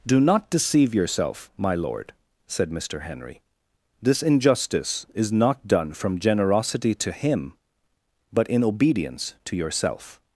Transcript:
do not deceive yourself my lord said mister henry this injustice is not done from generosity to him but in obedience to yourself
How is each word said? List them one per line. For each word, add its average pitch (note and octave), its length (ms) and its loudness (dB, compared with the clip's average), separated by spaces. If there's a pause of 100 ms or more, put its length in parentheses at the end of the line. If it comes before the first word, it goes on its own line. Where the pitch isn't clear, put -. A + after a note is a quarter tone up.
do C3 140 4
not F3+ 300 2
deceive C3+ 460 2
yourself E2+ 640 -2
my G2 180 0
lord B1 380 -6 (340)
said E2 240 -2
mister D#2+ 300 -8
henry C2+ 380 -14 (600)
this C3+ 220 2
injustice C3+ 880 2
is G#2+ 180 0
not A#2 360 2
done E2 260 2
from F#2 240 -4
generosity G#2 800 0
to - 160 -6
him G2 440 -4 (800)
but A2+ 160 0
in A#2+ 140 2
obedience G#2+ 720 0 (100)
to - 100 -6
yourself - 640 -4 (160)